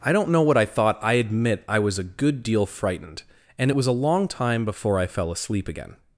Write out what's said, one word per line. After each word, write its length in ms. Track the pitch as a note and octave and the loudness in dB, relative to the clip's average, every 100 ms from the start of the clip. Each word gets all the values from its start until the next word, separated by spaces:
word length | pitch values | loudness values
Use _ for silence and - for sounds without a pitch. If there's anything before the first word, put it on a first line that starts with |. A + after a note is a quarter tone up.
"I 80 | C3 | 2
don't 180 | F#3+ F3+ | 0 4
know 120 | E3 | 4
what 160 | D3+ B2 | 6 4
I 80 | |
thought 340 | G#2+ - A2 - | 4 2 2 2
I 120 | A2 | 0
admit 500 | B2 A2 G#2+ A#2 G#2 - | 2 2 0 0 -2 0
I 120 | G#2+ | 0
was 180 | G#2 F#2+ | 2 -2
a 40 | |
good 400 | F#2 - C#3+ C#3 | -8 -2 -2 -2
deal 220 | A2 A2 | 0 0
frightened, 580 | G2+ - G2+ F2 D#2+ D#2 - _ _ - | 0 -2 -4 -4 -8 -16 -18 _ _ -2
and 120 | C3 | 0
it 60 | |
was 120 | C#3 B2+ | 2 0
a 40 | |
long 360 | B2 D3 F3+ G3 | 0 0 0 -2
time 380 | - A#2+ A#2 | -2 -2 0
before 320 | G#2+ G2+ G#2+ F#2+ | -2 -2 0 0
I 100 | F2+ | 0
fell 240 | - E2+ | -2 -4
asleep 360 | E2+ - G#2+ F#2 | -6 -4 -4 -4
again. 300 | D#2 G1+ - _ | -12 -14 -18 _